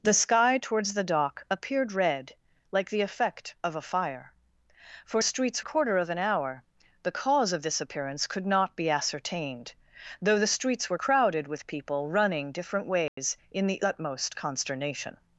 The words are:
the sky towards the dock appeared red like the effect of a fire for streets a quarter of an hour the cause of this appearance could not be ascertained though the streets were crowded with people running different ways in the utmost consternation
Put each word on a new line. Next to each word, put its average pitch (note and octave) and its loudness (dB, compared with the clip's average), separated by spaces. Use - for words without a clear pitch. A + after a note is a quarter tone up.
the G#3 4
sky A#3 6
towards A3 0
the G3+ 2
dock D#3 2
appeared C4 -2
red D#3+ 0
like F#3+ 0
the G#3+ 0
effect - -2
of E3+ -2
a D3+ -4
fire C#3+ -4
for A3+ 0
streets - -2
a - -8
quarter C4+ 2
of F3 2
an E3+ -2
hour D#3 0
the F3 -2
cause C4 2
of E3 -2
this D3+ -2
appearance C#3+ -4
could F#3+ -4
not G3 2
be E3 0
ascertained D3 -4
though G#3 4
the G#3 2
streets B3+ -2
were F3+ 0
crowded F3+ 2
with D3 -8
people D3 -4
running D#3+ 0
different F3 -4
ways E3 -2
in G3 0
the F#3+ 0
utmost D#3+ -4
consternation C#3 -6